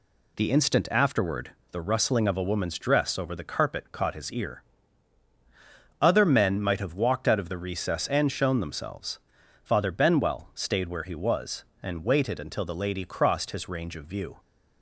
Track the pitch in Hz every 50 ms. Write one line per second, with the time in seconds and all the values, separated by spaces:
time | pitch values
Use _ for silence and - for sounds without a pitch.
0 | _ _ _ _ _ _ _ - 110 85 123 147 143 - - 117 85 - - 117
1 | 139 139 - - 95 85 73 62 64 - - _ _ _ - 87 82 90 110 110
2 | - - 131 117 110 101 90 92 92 92 107 104 95 87 - - - 123 135 117
3 | - - - - 87 80 87 87 82 - - - 151 143 - 78 - _ - -
4 | 98 82 - 80 73 - - 120 101 73 60 - _ _ _ _ _ _ _ _
5 | _ _ _ _ _ _ _ _ _ _ _ - - - - - _ _ _ _
6 | 139 165 180 214 208 180 135 117 101 95 98 104 104 101 101 95 104 85 82 92
7 | 110 123 131 - - 131 113 101 90 82 92 87 87 92 87 - - - 82 82
8 | - - 139 143 151 139 - - 143 131 135 120 90 73 67 - - 53 - -
9 | - - - - _ _ _ _ _ _ _ _ _ - 117 107 98 95 90 -
10 | 135 165 175 147 104 80 69 - - - _ - - - 104 95 92 85 87 82
11 | 80 92 85 76 90 117 107 71 60 - - - - _ _ _ - 95 87 82
12 | 80 107 135 151 135 - 90 76 73 78 - - 95 85 82 85 101 104 98 95
13 | 92 - - - 151 113 87 80 - - - 92 - - 90 82 85 82 82 82
14 | 76 80 95 101 90 73 - - _ _ _ _ _ _ _ _